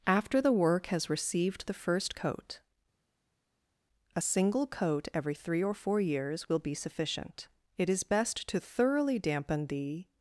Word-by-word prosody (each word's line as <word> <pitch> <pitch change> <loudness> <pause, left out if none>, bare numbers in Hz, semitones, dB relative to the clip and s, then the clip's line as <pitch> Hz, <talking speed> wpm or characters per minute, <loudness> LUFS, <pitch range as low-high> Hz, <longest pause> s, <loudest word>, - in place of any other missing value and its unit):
After 210 +8 +4
the 280 0 +5
work 175 -5 +4
has 165 -4 -1
received 175 +5 0
the 205 - -4
first 180 0 -1
coat, - - -6 1.6
a - - +1
single 205 +9 +3
coat 155 - -1
every 150 -3 -2
three 170 +3 -1
or 205 +1 0
four 205 +1 0
years 150 -2 -2
will 165 0 +3
be 145 -2 -5
sufficient. 160 0 -5 0.3
It 185 0 +1
is 190 -1 +2
best 220 +3 +1
to 195 - 0
thoroughly 270 - +2
dampen 150 -3 -1
the 145 +5 -5
175 Hz, 155 wpm, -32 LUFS, 155-205 Hz, 1.6 s, the